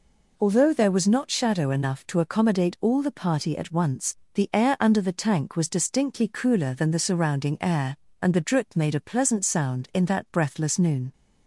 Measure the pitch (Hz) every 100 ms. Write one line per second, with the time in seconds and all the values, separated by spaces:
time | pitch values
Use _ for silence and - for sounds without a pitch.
0 | _ _ _ _ 208 214 302 302 208 185
1 | 190 247 - - 233 190 139 139 135 135
2 | - 175 160 214 220 190 180 - 220 262
3 | 285 - 180 151 175 151 175 160 165 131
4 | - - - - 202 208 247 269 220 220
5 | 190 180 220 185 131 165 160 180 - 262
6 | 277 - 220 - 254 226 131 127 156 165
7 | - 175 160 139 143 - 185 160 131 143
8 | - _ 185 175 156 262 220 170 151 147
9 | - 233 269 214 - 175 131 127 127 190
10 | 180 196 - 175 147 - 156 - 175 135
11 | 127 _ _ _